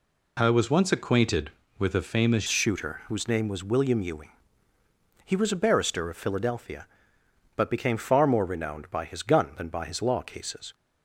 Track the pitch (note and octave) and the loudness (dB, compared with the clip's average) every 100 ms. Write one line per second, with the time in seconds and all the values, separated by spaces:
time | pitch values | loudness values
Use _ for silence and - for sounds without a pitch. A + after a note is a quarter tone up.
0 | _ _ _ - A#2 A#2+ G#2+ D#3 F#3 - | _ _ _ 2 4 4 4 2 2 0
1 | - A#2+ A2+ E2+ D2 _ _ _ F#2+ F#2+ | 2 4 4 2 -2 _ _ _ 0 0
2 | E2 A2+ A#2 A2+ - - A#2 F#2 D2+ - | 0 2 2 2 0 0 0 -2 -6 -10
3 | - G#2+ - A2+ G#2+ G2 G2 B2 C3 A#2 | -8 -6 -2 -2 -2 -6 -2 0 2 0
4 | F2+ D#2 D2+ _ _ _ _ _ _ _ | -2 -8 -12 _ _ _ _ _ _ _
5 | _ _ - F#3+ G#3+ F#3 A3 D3+ - - | _ _ -4 0 0 0 4 4 2 -4
6 | E2+ E2 G#2+ F#2+ A#2+ A#2+ - D2 - _ | -6 -4 -4 -2 -2 -4 -10 -14 -14 _
7 | _ _ _ _ _ - G#2+ A#2 B2+ A2+ | _ _ _ _ _ -2 0 0 -2 -2
8 | - C3 D3 A#2 F2+ F2 D#2 D2+ - D#2+ | 2 4 6 4 0 -4 -6 -8 -8 -8
9 | E2 F2 - D#3 F2+ - E2 E2 D#2+ D#2+ | -6 -12 2 2 2 -8 -8 -6 -6 -4
10 | A#2+ A2+ - - - - - _ _ _ | -2 -2 -6 -12 -12 -12 -16 _ _ _